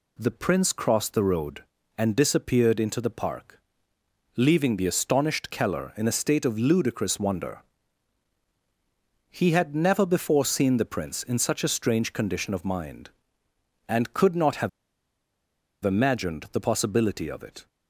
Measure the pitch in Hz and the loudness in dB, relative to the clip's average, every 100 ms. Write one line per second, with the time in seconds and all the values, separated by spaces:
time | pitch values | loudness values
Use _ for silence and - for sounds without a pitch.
0 | _ - 110 - - 185 185 - - 110 | _ -4 -4 -2 0 2 2 0 2 2
1 | - 113 98 87 73 71 _ _ _ - | 2 0 2 0 -2 -10 _ _ _ -2
2 | 110 104 143 165 - 123 117 113 110 123 | 0 4 2 2 2 4 4 2 -2 -2
3 | 113 - 90 64 - _ _ _ _ _ | -6 -4 -6 -6 -14 _ _ _ _ _
4 | _ _ _ - 131 165 139 98 92 - | _ _ _ 0 4 4 2 0 0 -2
5 | - 131 156 - - - 113 76 67 - | 0 0 0 -4 -8 -2 -2 -2 -8 -4
6 | 113 - - 151 139 107 127 185 127 - | -2 -2 0 0 0 0 2 2 2 -2
7 | 98 - 98 92 69 - _ _ _ _ | -4 -2 -2 -2 -6 -12 _ _ _ _
8 | _ _ _ _ _ _ _ _ _ _ | _ _ _ _ _ _ _ _ _ _
9 | _ _ _ - 180 165 160 147 175 196 | _ _ _ 0 4 4 2 0 2 2
10 | 185 175 - 147 127 - 135 127 107 - | 2 0 2 2 2 2 2 2 0 -4
11 | 73 - - 120 - 156 165 - - 113 | -8 -10 -4 -2 -2 -2 -2 -2 0 0
12 | 113 - 104 90 - 95 95 92 76 60 | 0 -2 -4 -4 -4 -4 -4 -6 -6 -14
13 | 62 _ _ _ _ _ _ _ - 117 | -20 _ _ _ _ _ _ _ -2 0
14 | 120 - 190 170 151 - 110 _ _ _ | 0 2 2 4 0 0 -6 _ _ _
15 | _ _ _ _ _ _ _ _ 101 98 | _ _ _ _ _ _ _ _ -2 2
16 | 135 123 90 78 - 110 117 110 110 104 | 0 0 -4 -8 -6 -4 -2 -2 0 0
17 | 110 - 78 64 - - - _ | 0 -2 -8 -10 -14 -18 -20 _